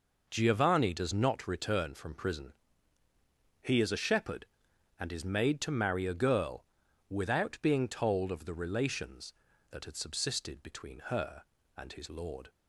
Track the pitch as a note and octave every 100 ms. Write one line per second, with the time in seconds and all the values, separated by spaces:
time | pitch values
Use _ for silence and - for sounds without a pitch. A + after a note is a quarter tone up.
0 | _ _ _ - A2+ A2 D3+ F3 G#2+ F2
1 | F2 G2 C3 A2+ - F2+ - G#2 D#2+ -
2 | E2+ D2+ F#2+ D#2 C2+ - _ _ _ _
3 | _ _ _ _ _ _ - B2+ G#2 G2
4 | - G#3+ - - - _ _ _ _ _
5 | E2+ E2+ F2 G2+ B2 D3+ - C3+ G2+ F#2
6 | F#2 F2+ C3 A#2 D2+ A#1+ _ _ _ _
7 | _ G2 F#2+ C3+ G3 - D3+ C#3 B2 -
8 | A#2 F#2+ F#2 E2+ D2+ E2 F2 G#2+ C3+ -
9 | C#2 B1+ - _ _ _ _ C#2 - -
10 | D#2+ - - - - C#2 D#2 - C#2+ B1+
11 | - A#2+ E2 - _ _ _ - C#2 -
12 | - D#2+ F2 C2 - _